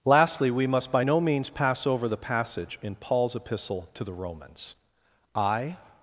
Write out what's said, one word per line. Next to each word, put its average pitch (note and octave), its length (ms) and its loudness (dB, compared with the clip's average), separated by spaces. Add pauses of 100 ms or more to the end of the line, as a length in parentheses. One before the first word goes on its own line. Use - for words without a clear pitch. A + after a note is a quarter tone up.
Lastly, C#3+ 460 6
we B2+ 160 0
must C3 260 0
by B2+ 120 2
no C#3+ 180 4
means D3 300 0
pass C3 360 -2
over B2 220 0
the A2 100 0
passage A#2 640 -4
in G2+ 140 -8
Paul's B2 400 0
Epistle G2+ 600 -6
to A2+ 100 -8
the F#2+ 80 -10
Romans, D#2+ 640 -12 (600)
i. A2+ 420 0 (260)